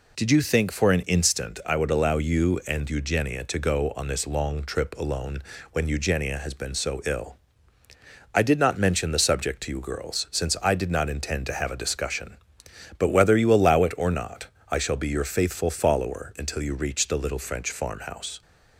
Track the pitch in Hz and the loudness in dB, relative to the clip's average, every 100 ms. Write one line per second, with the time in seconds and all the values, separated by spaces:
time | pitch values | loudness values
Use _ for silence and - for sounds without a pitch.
0 | _ - 113 151 - 117 101 - 104 90 | _ -4 4 4 6 2 2 2 4 4
1 | - 90 85 - 57 - - 78 78 76 | 4 4 4 0 -4 -8 -4 0 2 2
2 | 78 78 78 82 85 90 - 76 73 73 | 2 2 2 2 2 0 -2 -4 -2 -4
3 | 69 80 69 64 - 80 78 73 71 - | -2 -2 -2 -6 -6 -2 0 0 -2 -4
4 | 71 69 - 73 73 73 71 - 69 - | -6 -4 -4 -2 -2 -4 -4 -4 -4 -6
5 | 76 67 65 69 - - - 82 78 76 | -6 -4 -6 -8 -10 -18 -8 -4 -2 -2
6 | 76 80 69 69 71 67 67 67 76 67 | 0 0 -2 -6 -8 -10 -8 -4 -4 -4
7 | 76 65 - - _ _ _ _ _ - | -4 -4 -6 -16 _ _ _ _ _ -20
8 | - - - - 113 147 135 98 98 87 | -20 -20 -2 2 4 4 2 4 2 2
9 | 80 78 - 73 69 65 - 67 65 67 | 0 0 2 2 -2 -6 -8 -8 -6 -8
10 | - - - - 85 - 95 95 92 82 | -6 -8 -4 -4 -2 0 2 0 0 0
11 | 73 71 - 73 67 71 67 64 58 - | -2 -4 -4 -4 -4 -4 -6 -4 -6 -4
12 | 69 - - - _ _ - - - - | -4 -6 -10 -18 _ _ -20 -20 -20 -2
13 | 87 92 98 110 113 110 92 80 87 - | 4 6 6 6 8 8 8 6 4 2
14 | 87 80 60 - - _ _ 71 - 71 | 0 0 -4 -12 -18 _ _ -4 -2 -2
15 | 73 71 69 - 90 - 85 - 82 69 | -2 -2 -2 0 0 0 -4 2 2 2
16 | 62 - - - 71 76 73 65 73 69 | -2 -8 -12 -8 -8 -4 -4 -4 -4 -2
17 | - 76 69 65 - 62 - - 62 52 | -2 0 -2 -6 -6 -8 -8 -6 -6 -6
18 | - - - - _ _ _ | -12 -10 -12 -14 _ _ _